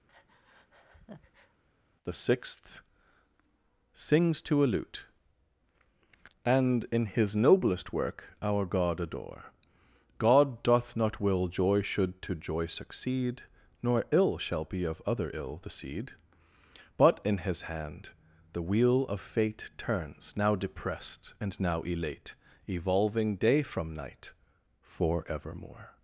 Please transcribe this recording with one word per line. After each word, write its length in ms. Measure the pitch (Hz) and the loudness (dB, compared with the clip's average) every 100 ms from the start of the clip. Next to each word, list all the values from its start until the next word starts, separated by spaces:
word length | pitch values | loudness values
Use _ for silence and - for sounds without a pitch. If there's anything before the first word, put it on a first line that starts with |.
| _ _ _ _ _ - _ _ _ - - - _ _ _ _ _ _ _ _ | _ _ _ _ _ -20 _ _ _ -20 -20 -20 _ _ _ _ _ _ _ _
The 100 | - | -8
sixth 680 | - - 127 - - - - _ _ _ _ _ _ _ _ _ _ _ | -4 0 0 -2 -10 -14 -20 _ _ _ _ _ _ _ _ _ _ _
sings 480 | - - 156 170 160 | -10 2 4 4 0
to 220 | - 143 | 0 2
a 40 | 139 | 4
lute. 360 | 90 - - - _ _ _ _ _ _ _ _ _ _ - - _ 120 | 2 -4 -14 -16 _ _ _ _ _ _ _ _ _ _ -20 -20 _ 2
And 400 | 131 127 123 - | 4 4 2 0
in 140 | 117 | -2
his 320 | 107 117 104 104 | 0 0 2 4
noblest 560 | 127 190 127 90 - | 6 6 4 -2 -4
work 460 | 82 65 - - - | -4 -4 -6 -20 -8
our 240 | 104 101 | -2 -2
God 360 | 92 95 87 85 | 0 0 0 0
adore! 520 | 82 64 50 50 - _ _ _ _ _ _ _ | -4 -6 -10 -14 -18 _ _ _ _ _ _ _
God 440 | 113 135 143 120 | 6 6 6 2
doth 340 | - 120 - 113 | 4 4 2 0
not 240 | 110 - | 0 2
will 280 | 101 92 90 | 2 2 0
joy 340 | 92 92 101 | 2 4 4
should 400 | 98 - 92 90 | 2 0 0 -2
to 120 | - | -6
joy 320 | 85 - 80 85 | -6 -4 -4 -2
succeed, 760 | - - - 127 131 123 123 - _ _ _ | -6 -8 -8 -4 -2 -2 -6 -16 _ _ _
Nor 240 | 120 120 - | 0 0 2
ill 260 | 165 180 80 | 2 2 0
shall 260 | - 80 | -4 -4
be 200 | 78 92 | -4 -2
of 180 | 85 80 | -2 -2
other 260 | - 113 85 | -4 -2 -4
ill 280 | 76 67 78 | -4 -8 -8
the 80 | - | -10
seed; 420 | - 67 78 135 - _ _ _ _ _ - - - | -10 -8 -8 -10 -14 _ _ _ _ _ -20 -20 4
But 240 | 151 165 | 4 4
in 140 | 104 98 | -2 0
his 240 | 95 85 | -2 -4
hand 480 | - 80 76 - - - _ _ _ | -6 -8 -8 -10 -16 -20 _ _ _
the 100 | 87 | -6
wheel 420 | 85 104 120 127 | 0 4 4 4
of 160 | 135 101 | 0 -6
fate 500 | - - 110 - - - | -4 -2 -2 -4 -14 -10
Turns, 600 | - 101 76 - - - | -4 -2 -4 -12 -10 0
now 200 | 104 101 | 2 2
depressed 800 | 95 - 95 82 - - - - | -2 -4 -6 -6 -10 -12 -18 -8
and 200 | 101 - | -8 -2
now 220 | 92 82 | 0 0
elate, 520 | 85 85 80 69 - - _ _ - | -2 -2 -4 -6 -14 -18 _ _ -6
Evolving 680 | 90 92 95 104 113 110 98 | -4 2 2 2 0 -2 2
day 260 | 110 147 | 2 2
from 320 | 139 - 80 | 0 -6 -6
night 380 | 78 64 - - _ _ _ _ _ | -8 -10 -14 -20 _ _ _ _ _
for 440 | _ - 82 85 - | _ -2 0 0 -2
evermore. 640 | 76 - 87 87 - 110 _ | -8 -8 -12 -14 -16 -20 _